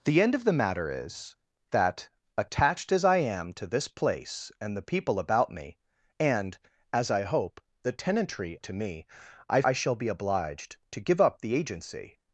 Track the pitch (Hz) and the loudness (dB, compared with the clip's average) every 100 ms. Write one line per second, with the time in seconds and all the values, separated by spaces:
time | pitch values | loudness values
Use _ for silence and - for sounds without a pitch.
0 | - 151 220 262 233 156 104 90 80 65 | 4 6 4 4 2 4 2 0 -2 -4
1 | 64 - - - _ _ _ 117 90 - | -8 -12 -16 -18 _ _ _ 2 2 0
2 | - _ _ - 104 - 143 175 - 190 | -18 _ _ -4 -2 2 2 2 0 2
3 | 185 185 131 95 87 - 92 117 - - | 4 4 2 -2 -6 -8 -2 -2 -2 -2
4 | 143 76 - - - - 107 101 - 185 | 0 0 -6 -12 -14 -10 -8 -8 -4 -2
5 | 135 98 87 113 - 85 73 - _ _ | 0 -2 2 2 2 -4 -14 -18 _ _
6 | _ _ 156 113 95 - _ _ _ 120 | _ _ 2 2 -2 -10 _ _ _ -2
7 | 120 104 98 151 87 - _ _ 123 - | 2 0 2 0 -2 -8 _ _ -6 -4
8 | - 214 190 - 87 82 - 98 107 80 | -2 -2 -2 -6 -8 -10 -10 -6 -6 -8
9 | - - - - - 131 127 127 143 117 | -14 -20 -20 -20 0 2 2 0 -2 -2
10 | 117 92 101 95 80 73 - - _ - | -4 -2 -2 -2 -2 -8 -16 -20 _ -8
11 | 107 180 170 - 110 127 151 87 - - | 0 4 4 4 -2 0 -2 -8 -10 -12
12 | - _ _ | -14 _ _